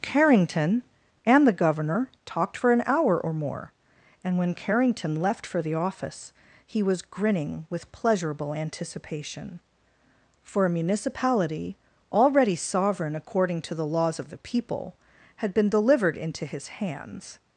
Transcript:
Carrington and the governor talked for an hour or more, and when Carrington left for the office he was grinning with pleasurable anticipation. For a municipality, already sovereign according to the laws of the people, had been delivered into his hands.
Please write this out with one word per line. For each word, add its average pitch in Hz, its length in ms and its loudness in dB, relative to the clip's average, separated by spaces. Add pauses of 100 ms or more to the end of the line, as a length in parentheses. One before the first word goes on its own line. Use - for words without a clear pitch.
Carrington 220 800 4 (440)
and 277 220 8
the 220 60 6
governor 160 560 0 (160)
talked - 320 -4
for 240 180 2
an 240 140 4
hour 262 340 2
or 165 120 -4
more, 147 400 -6 (500)
and 180 160 -2
when 175 160 0
Carrington 202 680 0
left 196 240 -2
for - 160 -4
the 160 140 -4
office - 580 -6 (340)
he 214 160 -4
was 190 200 0
grinning 160 680 -2
with 170 220 -8
pleasurable 156 600 -2
anticipation. 156 1040 -10 (840)
For 196 220 0
a 175 40 2
municipality, 175 1080 -2 (340)
already 254 420 4
sovereign 180 640 -2
according 170 460 -2
to - 120 -8
the 160 120 -4
laws 165 340 0
of 139 100 -12
the - 80 -16
people, - 580 -6 (400)
had 202 180 -4
been 208 160 4
delivered 214 460 4
into 160 300 -8
his 139 220 -12
hands. 143 720 -10 (160)